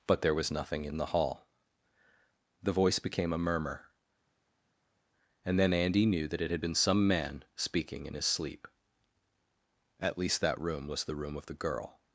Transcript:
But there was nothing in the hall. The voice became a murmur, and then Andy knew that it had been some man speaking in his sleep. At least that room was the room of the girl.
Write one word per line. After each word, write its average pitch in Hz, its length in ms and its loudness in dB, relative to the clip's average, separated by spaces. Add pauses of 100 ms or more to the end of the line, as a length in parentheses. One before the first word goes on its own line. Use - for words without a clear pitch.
But 90 140 4
there 82 120 4
was 78 180 0
nothing 76 340 -4
in 73 120 -6
the 76 100 -2
hall. 73 400 0 (1160)
The 104 100 0
voice 92 280 4
became 90 320 -2
a 82 60 0
murmur, 82 480 -2 (1600)
and 92 140 2
then 95 140 6
Andy 90 320 4
knew 85 220 2
that 82 140 -4
it 80 100 -2
had 82 100 -2
been 82 160 -2
some 101 320 4
man 76 360 0 (120)
speaking - 500 -4
in 73 80 -8
his 73 120 -6
sleep. - 420 -4 (1300)
At 92 180 -2
least 90 240 0
that 82 180 0
room 76 280 -4
was 73 180 -6
the 76 100 -4
room 73 220 -6
of 71 100 -10
the 78 60 -10
girl. 71 480 -6 (140)